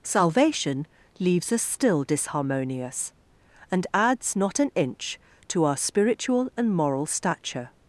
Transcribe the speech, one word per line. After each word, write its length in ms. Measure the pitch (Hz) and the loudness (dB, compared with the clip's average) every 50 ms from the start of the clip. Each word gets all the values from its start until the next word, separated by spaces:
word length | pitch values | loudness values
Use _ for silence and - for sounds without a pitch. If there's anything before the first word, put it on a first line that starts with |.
| _ | _
Salvation 840 | - - 214 180 165 160 247 285 320 294 - - 147 135 135 151 _ _ _ _ _ _ - | 0 2 2 2 4 4 4 4 4 2 0 -2 -2 -2 -4 -6 _ _ _ _ _ _ -2
leaves 320 | 185 180 180 180 - - | 2 2 2 2 2 0
us 100 | 233 226 | -2 -2
still 460 | - - - - 269 240 180 147 139 | -2 -4 -2 0 2 2 2 2 2
disharmonious, 1040 | - 151 143 - - - 147 139 135 135 135 135 131 131 127 127 123 123 - - - _ _ _ _ _ _ _ _ _ - - _ | 0 0 -2 -2 -4 -4 -4 -2 -2 -2 -2 -2 -4 -4 -6 -8 -8 -8 -8 -8 -10 _ _ _ _ _ _ _ _ _ -20 -8 _
and 160 | 190 185 175 - - | -2 -2 -2 0 0
adds 420 | 196 214 240 262 - - - - | 2 2 2 2 0 -4 -4 -2
not 240 | 196 196 196 - - | 0 0 0 2 2
an 120 | 285 277 _ | 0 2 _
inch 440 | - 147 127 - - - - - - _ _ _ _ - - | 0 0 0 -2 -8 -10 -12 -12 -12 _ _ _ _ -14 -6
to 140 | - 180 160 | 0 2 2
our 140 | 147 143 | 2 2
spiritual 720 | - - - _ 202 208 233 240 - - - 254 247 254 254 _ | -2 -4 -2 _ 2 2 2 0 -2 -2 0 0 0 0 -2 _
and 180 | - 240 226 196 | -2 0 0 2
moral 320 | 165 151 143 135 135 151 | 2 2 0 0 -2 -2
stature. 680 | - - - - 185 156 _ - - - 135 120 117 _ _ _ | -4 -4 -2 -2 -2 -4 _ -8 -10 -8 -8 -10 -10 _ _ _